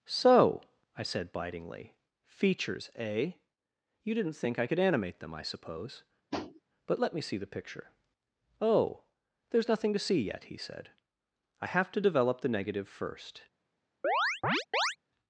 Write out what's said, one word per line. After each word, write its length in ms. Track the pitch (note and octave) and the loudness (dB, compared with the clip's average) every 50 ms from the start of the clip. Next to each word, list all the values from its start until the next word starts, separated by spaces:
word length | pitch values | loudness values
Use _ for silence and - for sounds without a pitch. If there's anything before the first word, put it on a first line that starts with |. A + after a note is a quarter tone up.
| _ | _
"So!" 560 | - - - - B3 B3+ A3+ C#3+ F#2 - - - _ _ _ _ _ _ | -8 -6 4 8 8 10 10 8 6 4 -2 -8 _ _ _ _ _ _
I 80 | - G#2+ | -10 -8
said 280 | - - G#2 F2 F2+ | -6 -4 -4 -6 -4
bitingly, 640 | - F2+ E2+ F2+ F2 E2+ E2 E2+ - - - - _ _ _ _ _ _ _ | -6 -6 -6 -6 -6 -8 -10 -10 -12 -14 -14 -18 _ _ _ _ _ _ _
"features, 680 | _ _ - - G3 F3 - - - F#2 - - - _ | _ _ 2 2 2 2 2 -2 -4 -4 -6 -8 -12 _
eh? 380 | - A#2 G#2+ G#2 G#2+ C3+ F3+ F#3 _ _ _ _ _ _ _ _ _ _ _ _ _ | -8 -6 -2 -2 -2 -2 -2 -6 _ _ _ _ _ _ _ _ _ _ _ _ _
You 140 | _ G#3+ A3+ | _ -2 -2
didn't 180 | A#3 G#3 D#3+ D3+ | 0 -2 -2 -4
think 240 | - - A#2+ A#2+ | -4 -4 -2 0
I 80 | - A#2+ | -2 0
could 160 | A#2+ E3 E3 | 0 2 2
animate 400 | F#3+ F#3+ E3+ B2 F#2+ F2 E2+ _ | 2 2 2 2 0 -4 -8 _
them, 140 | - D#2+ D#2+ | -12 -10 -10
I 80 | D#2 | -10
suppose? 640 | D#2 - - - - - E2 D#2+ F#2 C3+ - - _ _ _ _ _ _ - - D#4 - - - _ _ _ _ _ - | -10 -10 -12 -12 -12 -10 -10 -8 -10 -10 -14 -18 _ _ _ _ _ _ -8 -8 -8 -10 -16 -20 _ _ _ _ _ -4
But 100 | F3 - | -2 -2
let 160 | B3 - - | -2 -2 -2
me 60 | D#3+ | -6
see 180 | B2+ - - G2 | -6 -4 -6 -6
the 80 | G2 | -6
picture." 460 | - - F#2+ - - - - - - _ _ _ _ _ _ _ _ _ _ _ _ _ _ | -8 -10 -10 -10 -10 -16 -16 -16 -18 _ _ _ _ _ _ _ _ _ _ _ _ _ _
"Oh, 440 | G#3 A3+ A3 D#3+ G2 - - - _ _ _ _ _ _ _ _ _ _ | 2 4 4 4 4 2 -2 -10 _ _ _ _ _ _ _ _ _ _
there's 180 | - A#3 A3 - | 0 0 2 2
nothing 240 | A3 G#3+ - G#3+ | 0 2 2 0
to 140 | G#3 G3+ - | 0 0 0
see 160 | - G3+ D#3 | 2 2 2
yet," 240 | G#2 F2+ - - - | 2 -2 -6 -10 -12
he 120 | - - | -16 -14
said, 340 | - - - - - - - _ _ _ _ _ _ _ _ _ _ _ _ _ _ | -14 -12 -12 -12 -14 -14 -16 _ _ _ _ _ _ _ _ _ _ _ _ _ _
"I 80 | - | -8
have 240 | G2+ - F3+ F#3 - | 0 2 2 0 2
to 160 | - G#3+ F#3+ | -2 2 2
develop 320 | G3+ E3 C#3 A#2+ B2 B2 - | 4 4 6 4 4 2 0
the 160 | - C3 A#2 | 0 0 0
negative 320 | G2 F#2+ G#2 G2 G2+ G2 | 0 -2 -2 -2 -4 -6
first. 540 | - - - G2+ E2 - - - - - - - _ _ _ _ _ _ _ _ _ _ _ - D5+ G5 A#5 - B5+ - - - C#3+ A3+ F#4+ - _ - B4+ - - - _ _ _ _ _ _ | -6 -8 -6 -6 -6 -6 -10 -16 -18 -18 -20 -20 _ _ _ _ _ _ _ _ _ _ _ -2 0 0 0 0 -2 -2 -2 -2 -2 -2 -2 -2 _ -2 0 0 -2 -4 _ _ _ _ _ _